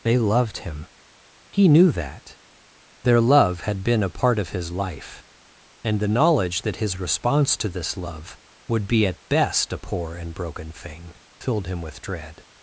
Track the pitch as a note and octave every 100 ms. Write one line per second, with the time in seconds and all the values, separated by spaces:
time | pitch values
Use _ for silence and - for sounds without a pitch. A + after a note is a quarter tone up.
0 | A#2 B2 G#2+ A2+ A#2 - - D2+ D2 -
1 | - - - _ - - F#3+ D3+ F3+ F2
2 | C#2+ D#2+ - - _ _ _ _ _ -
3 | B2 A#2+ A#2 C#3+ F#2+ F2+ - G2 F#2+ A#2
4 | G2 - B2+ G#2+ F#2+ F#2+ E2+ F2+ F#2+ D#2+
5 | - - - - - - _ _ A#2+ G#2
6 | G#2 A2 D#3+ C#3+ F2+ E2+ A2 - G#2+ F2+
7 | F2 - A#2+ C#3+ C#3+ - G#2 F2 - -
8 | F2 D#2+ D#2+ - - - - A#2 G2+ A#2
9 | G2+ F2+ _ D3+ C3+ - - - - F#2+
10 | E2 E2+ E2+ D#2+ E2+ E2 E2 - E2 E2
11 | E2+ - - - - A2 F#2+ F2+ D#2+ -
12 | - F2 D#2+ D#2 - -